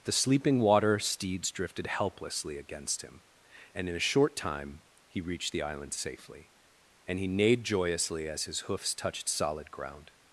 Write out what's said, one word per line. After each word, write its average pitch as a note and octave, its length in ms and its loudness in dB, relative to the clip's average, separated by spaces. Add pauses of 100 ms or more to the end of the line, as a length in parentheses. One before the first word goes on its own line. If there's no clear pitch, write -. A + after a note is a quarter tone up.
The - 80 -4
sleeping C3+ 480 4
water G#2 400 8
steeds F#2 520 -2
drifted F2 360 -6
helplessly E2 680 -4
against C#2+ 460 -6
him, C2 200 -18 (520)
and F#2 140 -2
in F2 60 -2
a E2+ 60 -4
short - 360 4
time C#2+ 460 -6 (240)
he - 140 -6
reached E2+ 300 -6
the D#2+ 120 -2
island C#2+ 300 -6
safely, - 580 -10 (560)
and F#2 120 -4
he F#2+ 80 -2
neighed G#2+ 380 4
joyously E2+ 640 0
as D2+ 160 -4
his D#2 160 -8
hoofs - 340 -4
touched - 320 -4
solid D2+ 440 -2
ground. C#2 420 -12 (200)